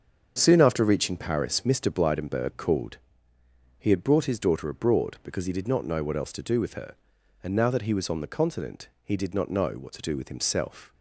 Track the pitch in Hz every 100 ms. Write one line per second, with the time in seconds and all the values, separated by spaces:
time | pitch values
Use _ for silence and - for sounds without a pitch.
0 | _ _ _ - - 170 135 - 107 104
1 | - 87 - 78 64 - 120 131 - -
2 | 80 73 73 65 64 - - 73 55 -
3 | _ _ _ _ _ _ _ _ 107 92
4 | 131 151 147 113 95 80 76 69 120 101
5 | 50 - - 82 90 90 101 131 62 80
6 | 73 73 67 - 73 120 90 - - -
7 | _ _ _ _ 90 101 117 127 104 101
8 | 90 80 73 - 165 - 65 50 - _
9 | - 101 95 98 - 98 82 57 67 -
10 | - 71 67 65 - 90 - - - _